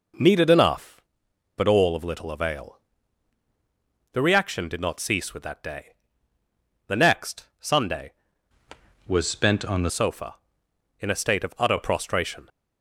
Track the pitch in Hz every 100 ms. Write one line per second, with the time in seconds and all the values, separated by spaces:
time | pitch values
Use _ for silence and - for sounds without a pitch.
0 | _ - 147 196 160 170 98 69 - _
1 | _ _ _ _ _ - 98 104 92 82
2 | 85 78 80 76 82 73 62 _ _ _
3 | _ _ _ _ _ _ _ _ _ _
4 | _ 127 151 196 190 - 85 85 90 -
5 | - 95 - - 76 73 87 71 - _
6 | _ _ _ _ _ _ _ _ _ 98
7 | 170 - - - _ _ - 147 101 78
8 | 69 _ _ _ _ _ _ - _ _
9 | - 90 82 - 107 104 - 95 87 -
10 | 101 - - - _ _ _ _ _ _
11 | 98 95 - 98 92 - 120 98 - 87
12 | - 92 85 - 67 _ _ _